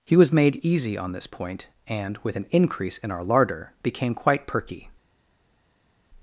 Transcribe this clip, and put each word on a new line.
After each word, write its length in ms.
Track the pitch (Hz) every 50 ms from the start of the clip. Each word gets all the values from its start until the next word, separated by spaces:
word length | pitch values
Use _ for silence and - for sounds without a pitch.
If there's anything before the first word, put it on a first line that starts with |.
| _
He 100 | - 165
was 160 | 180 175 135
made 280 | 160 156 147 147 - - -
easy 340 | 165 175 165 127 110 101
on 140 | 98 90 92
this 160 | 90 92 -
point, 420 | - - - 92 90 92 92 - _ _ _ _
and, 320 | - 113 107 101 98 101 -
with 140 | - 113 98
an 100 | - 98 -
increase 480 | - 175 180 156 - - 95 92 - -
in 120 | - 107
our 140 | 92 87 87
larder, 480 | 95 117 131 127 101 90 80 85 - _ _
became 320 | - 120 - - 131 120 113
quite 320 | - - 147 143 143 -
perky. 440 | - - 113 - - - - - - - _ _ _ _ _ _ _ _ _ _ _ _ _ _ _ _ _ _ _ _ _ _ _ - -